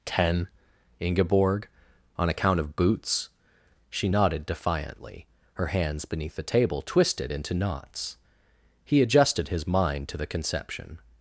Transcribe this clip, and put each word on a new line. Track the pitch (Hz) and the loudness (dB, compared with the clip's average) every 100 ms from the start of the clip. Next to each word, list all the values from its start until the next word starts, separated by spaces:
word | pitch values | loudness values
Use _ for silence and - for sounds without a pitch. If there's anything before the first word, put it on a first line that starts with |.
"Ten, | - - 85 87 90 _ _ _ _ _ | -2 0 2 0 -4 _ _ _ _ _
Ingeborg? | 87 90 87 98 95 101 - _ _ _ _ - | -2 0 4 4 4 0 -6 _ _ _ _ -2
On | 82 | 0
account | - 98 87 | 2 2 2
of | 73 | -2
boots?" | - 90 110 - - - _ _ _ _ _ _ | 0 2 2 -4 -6 -6 _ _ _ _ _ _
She | - 98 | -4 0
nodded | 104 98 85 | 2 2 0
defiantly, | 76 90 90 80 76 - - - - _ _ | -6 -4 -2 -2 -4 -12 -16 -16 -20 _ _
her | - 85 | -6 -2
hands | 92 78 76 | 0 0 -4
beneath | - 82 76 | -6 -6 -6
the | - | -8
table | - 120 113 73 | 0 2 2 -2
twisted | - 175 175 - 65 | 0 2 2 0 -4
into | 73 - | -6 -2
knots. | 87 98 71 - - - - _ _ _ _ _ _ | -2 -2 -4 -10 -12 -12 -14 _ _ _ _ _ _
He | - 147 | 0 2
adjusted | 117 143 143 - 80 | 6 6 6 2 -2
his | 87 78 | -4 0
mind | 92 85 71 71 | 2 2 0 -6
to | 73 | -6
the | 76 | -4
conception. | 82 78 78 - - 50 82 - _ | -4 -4 -6 -8 -14 -14 -18 -20 _